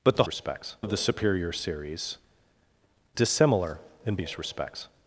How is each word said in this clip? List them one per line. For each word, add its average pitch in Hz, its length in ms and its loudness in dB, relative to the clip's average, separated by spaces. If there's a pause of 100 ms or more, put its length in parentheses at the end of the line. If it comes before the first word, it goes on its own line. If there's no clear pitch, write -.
But 131 120 6
the 131 100 4
respects - 540 -8
of 104 100 -6
the 101 80 0
superior 95 540 0
series 76 640 -8 (920)
dissimilar 107 680 4 (260)
in 104 100 0
these 85 220 -6
respects. - 500 -8 (180)